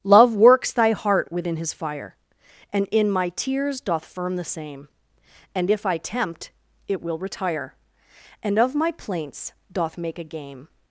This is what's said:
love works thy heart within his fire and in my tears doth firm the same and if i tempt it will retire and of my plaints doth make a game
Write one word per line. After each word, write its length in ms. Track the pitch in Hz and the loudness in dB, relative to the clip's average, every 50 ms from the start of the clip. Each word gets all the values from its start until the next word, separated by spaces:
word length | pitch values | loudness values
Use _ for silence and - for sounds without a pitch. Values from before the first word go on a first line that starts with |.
| _ | _
love 300 | 196 196 208 247 240 226 | 8 8 8 8 8 6
works 380 | 202 214 240 254 254 - - | 8 8 8 8 6 2 -4
thy 220 | - 247 226 220 220 | 0 2 2 2 2
heart 380 | - - 208 202 185 - - | 0 0 0 2 2 0 -2
within 260 | 165 175 160 170 165 | -6 -4 -4 -4 -4
his 160 | 156 165 156 - | -4 -6 -8 -8
fire 420 | _ 165 151 151 143 107 92 _ _ _ _ _ _ _ _ - - - _ - | _ -8 -8 -8 -8 -12 -14 _ _ _ _ _ _ _ _ -20 -20 -14 _ -2
and 140 | 202 202 - | -2 -2 2
in 200 | - 220 214 208 | 2 2 2 2
my 180 | 196 185 180 180 | 0 0 -2 -2
tears 500 | _ - - 262 262 269 277 285 277 254 | _ -6 -6 -4 -2 -2 -2 -4 -4 -6
doth 260 | _ - 170 160 - | _ -2 -4 -4 -4
firm 300 | - - 185 180 180 185 | -10 -10 -6 -4 -4 -4
the 80 | 180 170 | -4 -6
same 440 | - - 160 156 151 143 139 147 _ _ _ _ _ _ _ _ _ - - - _ _ | -8 -10 -10 -10 -12 -12 -14 -16 _ _ _ _ _ _ _ _ _ -20 -20 -20 _ _
and 160 | 180 175 180 | -2 0 0
if 160 | 214 202 - | 0 0 0
i 120 | 202 175 | -4 -4
tempt 520 | 160 - - - 254 220 165 165 - - - _ _ _ _ _ _ _ | -4 -6 -6 -4 -4 -4 -4 -6 -12 -16 -20 _ _ _ _ _ _ _
it 160 | - 196 160 160 | -6 -6 -4 -4
will 160 | 170 165 160 | -6 -6 -6
retire 560 | 185 190 - - 196 180 165 147 135 - _ _ _ _ _ _ _ _ _ - - - - _ | -6 -10 -8 -4 -4 -4 -2 -4 -6 -8 _ _ _ _ _ _ _ _ _ -20 -20 -20 -20 _
and 160 | - 208 202 | -4 -2 2
of 160 | 208 233 254 269 | 2 2 2 2
my 180 | 294 311 339 | -2 -2 -2
plaints 600 | 339 - - - 190 170 151 143 - - - - _ _ _ _ | -4 -6 -8 -6 -4 -4 -6 -8 -10 -14 -14 -14 _ _ _ _
doth 280 | - 185 170 160 - - | -4 -4 -4 -4 -4 -6
make 180 | 170 165 160 | -8 -8 -8
a 60 | 180 165 | -8 -12
game 460 | 151 160 156 143 139 139 127 143 _ _ _ _ _ | -10 -10 -12 -12 -12 -16 -16 -18 _ _ _ _ _